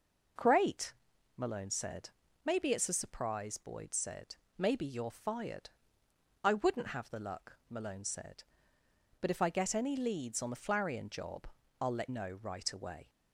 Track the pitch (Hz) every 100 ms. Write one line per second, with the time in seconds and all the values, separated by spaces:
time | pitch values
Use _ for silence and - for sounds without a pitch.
0 | _ _ _ - 240 311 392 - - -
1 | _ _ _ - 123 104 98 - 98 87
2 | - _ _ _ 302 359 311 226 - 175
3 | - - 117 107 104 - - 113 107 -
4 | - 92 - - _ - 185 269 139 120
5 | 117 - - 233 196 50 - _ _ _
6 | _ _ _ _ 196 208 359 311 - 127
7 | - 113 104 90 - - _ 117 110 95
8 | 101 - 92 - - _ _ _ _ _
9 | _ _ 180 180 170 185 185 214 262 277
10 | 247 185 123 110 123 120 - 208 190 113
11 | 104 - 85 90 - - _ _ 127 120
12 | - 123 95 95 110 92 - 95 95 78
13 | - _ _